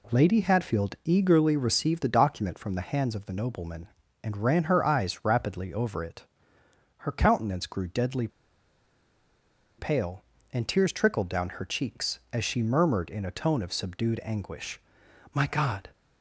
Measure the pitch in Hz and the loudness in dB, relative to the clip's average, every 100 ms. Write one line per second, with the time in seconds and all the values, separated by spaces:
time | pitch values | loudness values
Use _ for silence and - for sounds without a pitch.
0 | - 117 165 226 190 185 - 107 101 - | 2 4 6 4 4 2 4 0 0 -4
1 | - 185 185 165 156 151 123 - 156 165 | 0 2 6 6 6 2 0 0 0 0
2 | 127 117 143 - 98 - 107 92 - 139 | 2 4 4 2 -4 -4 -6 -4 -2 -2
3 | 131 107 101 95 120 110 85 82 85 _ | -2 -4 -6 -6 -4 -6 -8 -10 -12 _
4 | _ _ 110 101 113 170 160 180 - 143 | _ _ -8 -2 2 2 2 2 2 0
5 | 98 - 107 120 - 95 95 87 120 90 | 0 -2 2 2 2 -6 -6 -4 -4 -4
6 | 82 - - _ _ _ _ _ _ _ | -8 -10 -20 _ _ _ _ _ _ _
7 | - - 214 226 107 92 - - 90 - | -8 2 4 4 -2 -4 -6 -6 -4 -2
8 | 127 127 113 _ _ _ _ _ _ _ | -2 -2 -4 _ _ _ _ _ _ _
9 | _ _ _ _ _ _ _ _ - 147 | _ _ _ _ _ _ _ _ -2 -2
10 | 87 95 _ _ _ 123 113 190 190 - | -2 -8 _ _ _ -4 0 2 0 2
11 | 220 117 90 92 90 - 90 - 127 - | 2 2 0 -2 -4 -6 -8 -4 -6 -4
12 | - - _ 117 - 123 110 135 175 107 | -8 -8 _ -4 -2 -2 2 2 4 2
13 | 85 104 92 - 160 147 90 - 95 - | -2 -6 -6 -2 -2 0 -2 -6 -8 -2
14 | 117 113 - 107 95 78 - - _ _ | -2 -2 -4 -6 -6 -10 -12 -14 _ _
15 | - - - 143 143 143 143 98 - _ | -20 -20 -8 -4 -2 0 -2 -4 -10 _
16 | _ _ | _ _